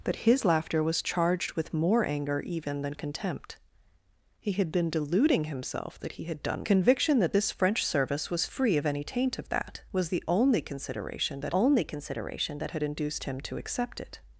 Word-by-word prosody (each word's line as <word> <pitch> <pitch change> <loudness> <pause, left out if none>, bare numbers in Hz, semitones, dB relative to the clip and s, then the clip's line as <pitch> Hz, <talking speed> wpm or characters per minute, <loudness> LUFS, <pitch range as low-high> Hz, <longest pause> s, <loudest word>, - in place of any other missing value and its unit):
But - - -1
his 240 +4 +4
laughter 160 -2 +3
was 160 +1 +1
charged 175 0 +1
with 160 -1 -4
more 180 +9 +3
anger 145 -2 -1
even 145 -4 -4
than 145 +1 -4
contempt. 150 -1 -6 0.8
He 205 - -2
had 185 -4 0
been 175 -1 +1
deluding 165 - +3
himself 135 -4 -6
that - - -7
he - - -9
had 160 -3 -6
done - - -3
conviction 250 - +4
that 180 -2 +2
this 200 +1 +3
French 190 +4 +2
service 140 0 0
was 175 -1 +1
free 235 - +1
of 145 - 0
any 145 0 -1
taint 255 - -1
of - - -8
that - - -3
was 185 -3 0
the 175 +1 -2
only 225 +8 +4
consideration 140 +1 -4
that 145 - -5
only 245 +8 +4
consideration 145 0 -5
that - - -5
had 155 -2 -4
induced 150 0 -3
him 135 -1 -5
to - - -7
accept 245 0 -4
it. - - -13
165 Hz, 190 wpm, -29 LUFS, 145-200 Hz, 0.8 s, his